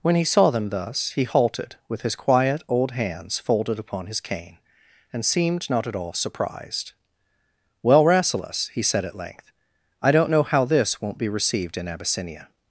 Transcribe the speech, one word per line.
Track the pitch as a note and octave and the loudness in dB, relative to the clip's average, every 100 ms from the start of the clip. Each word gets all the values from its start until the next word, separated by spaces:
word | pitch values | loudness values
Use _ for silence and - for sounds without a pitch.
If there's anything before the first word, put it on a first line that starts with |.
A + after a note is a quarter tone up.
When | E3+ | 4
he | E3+ | 2
saw | E3 - F#3 | 4 4 4
them | A#2+ G#2 | 4 -2
thus, | G2+ F#2+ B2+ - | -4 -6 -8 -6
he | - | -2
halted, | B2 C#3+ A#2 - - - _ | 2 2 2 -2 -10 -14 _
with | A2+ | -4
his | A#2 | -4
quiet | - - B2+ C3 D3+ - | -2 2 4 4 -2 -2
old | B2 B2+ | 0 0
hands | B2+ G#2 E2+ F2 - | -2 -4 -4 -8 -8
folded | - A2 A2 A2 | 0 0 0 -4
upon | - G2 F2+ | -6 -8 -6
his | F2 | -8
cane, | - F2 E2+ F2 _ _ _ _ _ | -6 -8 -10 -20 _ _ _ _ _
and | A#2+ | -6
seemed | A2 F3+ E3+ F3 - | -2 0 0 -2 -2
not | A#2+ A2+ | -2 -2
at | |
all | G2+ E2+ | -6 -6
surprised. | - - - - - - - - _ _ _ _ _ _ _ _ _ | -6 -8 -4 -6 -6 -10 -10 -10 _ _ _ _ _ _ _ _ _
"Well, | A#2 C#3+ | 6 6
Rasselas," | D#3 F#3 F3 G2 E2 - - | 8 4 2 -4 -6 -8 -6
he | - | -4
said | G#2+ G#2 | -2 -2
at | F2 | -4
length, | F#2+ F2 - _ _ _ _ _ _ | -10 -12 -14 _ _ _ _ _ _
"I | C3 | 2
don't | D#3 E3 | 4 4
know | D#3 | 2
how | C#3+ C#3 | 2 0
this | B2+ D3+ A2 - | 2 2 2 -2
won't | G#2 - | -6 -4
be | A2 | -4
received | G#2 - A2 F2 F2+ | -2 -2 -2 -4 -6
in | F2 | -6
Abyssinia." | E2 - - F2 D#2 - _ _ | -6 -4 -4 -6 -12 -18 _ _